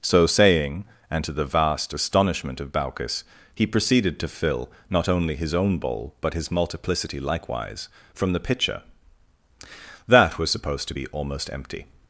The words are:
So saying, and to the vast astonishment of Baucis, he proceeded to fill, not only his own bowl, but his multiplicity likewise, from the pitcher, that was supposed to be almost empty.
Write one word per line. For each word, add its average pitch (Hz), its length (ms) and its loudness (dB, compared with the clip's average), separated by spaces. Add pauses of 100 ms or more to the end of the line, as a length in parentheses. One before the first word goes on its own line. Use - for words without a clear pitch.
So 87 240 6
saying, 85 600 4 (260)
and 78 140 -2
to 80 60 -6
the 73 140 -2
vast 78 480 0
astonishment 78 640 0
of 71 120 -8
Baucis, 67 520 -4 (300)
he 107 140 2
proceeded 107 520 2
to 80 80 -4
fill, 65 440 -4 (180)
not 87 180 2
only 85 280 0
his 76 180 -4
own 92 240 2
bowl, 62 440 -6
but 80 120 -2
his 80 160 -4
multiplicity 87 720 -2
likewise, 62 680 -6 (260)
from 92 180 0
the 87 80 2
pitcher, - 420 -2 (1300)
that 113 320 8
was 80 100 0
supposed 73 400 -4
to - 60 -8
be 67 160 -6
almost 69 440 -6
empty. 73 360 -10 (220)